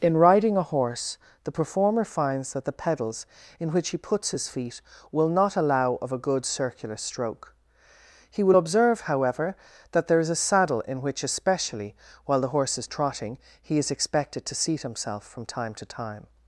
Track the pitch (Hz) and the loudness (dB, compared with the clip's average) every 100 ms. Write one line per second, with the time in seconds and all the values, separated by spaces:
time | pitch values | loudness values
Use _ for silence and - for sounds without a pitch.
0 | 170 160 170 202 220 196 170 147 120 120 | 4 8 8 8 4 0 0 0 0 -2
1 | - - _ _ - 151 156 190 202 226 | -10 -12 _ _ -8 -4 -2 0 2 0
2 | 208 - 139 135 127 139 135 - 170 151 | -2 -2 -2 -2 -6 -6 -6 -4 -4 -2
3 | 113 113 - - - - 165 175 160 170 | -4 -6 -14 -20 -20 -8 -2 -2 -2 -8
4 | - 208 - 139 - 135 120 - _ - | -4 -2 -2 -6 -6 -6 -8 -10 _ -20
5 | - 151 160 175 202 196 151 135 127 123 | -6 0 2 4 2 2 2 2 2 -2
6 | 123 131 143 135 127 - 127 - 110 107 | -4 -4 -2 -2 -2 -4 -4 -6 -12 -10
7 | - - 117 - - _ _ _ _ _ | -10 -6 -6 -6 -18 _ _ _ _ _
8 | - - _ - 190 185 165 208 240 226 | -20 -20 _ 0 6 6 6 4 4 2
9 | - 139 131 127 165 196 - - - 170 | 0 2 2 0 -4 -4 -20 -20 0 0
10 | 160 165 160 165 - 196 175 120 - 131 | 4 2 4 0 2 4 4 0 -2 -4
11 | 139 - 139 - - 185 - 113 104 - | -4 -4 -6 -2 0 0 -2 -6 -10 -12
12 | - - - 135 131 147 135 - - - | -20 -14 0 0 2 0 0 -4 -8 -2
13 | 143 - 107 127 - - - 151 139 139 | -2 -2 -10 -10 -18 -20 -2 0 0 -2
14 | - 156 143 131 - - - 156 127 117 | 0 0 -2 -8 -8 -4 -2 -2 -6 -8
15 | - 104 - - 113 - 113 107 107 - | -6 -8 -10 -14 -10 -8 -8 -8 -14 -10
16 | 113 104 - _ | -10 -10 -16 _